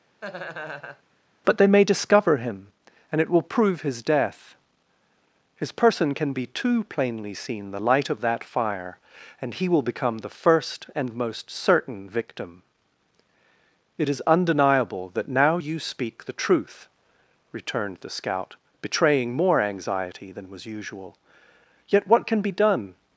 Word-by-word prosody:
"But - - +4
they 200 -1 +8
may 200 0 +8
discover 205 -4 +4
him, 105 -5 -8 0.4
and 155 +1 +2
it 160 - -3
will 170 -1 +5
prove 195 -7 +1
his 130 -6 -4
death. 150 +4 -1 1.0
His - - -6
person 180 - +3
can 145 -2 -3
be 125 -2 -5
too 235 - -1
plainly 115 - -4
seen 100 -2 -8
the 100 - -7
light 130 +5 +2
of - - -3
that 115 -1 -1
fire, 100 -7 -4 0.4
and - - -7
he 185 0 -2
will 165 -5 +3
become 120 -2 -2
the - - -10
first 165 -2 +1
and 130 -6 -3
most 115 -2 -6
certain 95 0 +1
victim." 90 -6 -8 1.3
"It 150 -2 -1
is 140 - -3
undeniable 140 - +3
that - - -5
now 140 +5 +4
you 160 -2 -5
speak 125 -5 -7
the - - -9
truth," - - -1 0.6
returned 95 -4 -5
the - - -13
scout, - - -5 0.2
betraying 135 -6 +2
more 175 +4 +3
anxiety 95 -1 -4
than 95 0 -14
was 95 -2 -14
usual; 105 -3 -11 0.7
"yet 200 0 +3
what 230 +4 +5
can 225 -2 0
be 200 -1 -3
done? 175 - +1
130 Hz, 145 wpm, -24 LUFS, 105-165 Hz, 1.3 s, they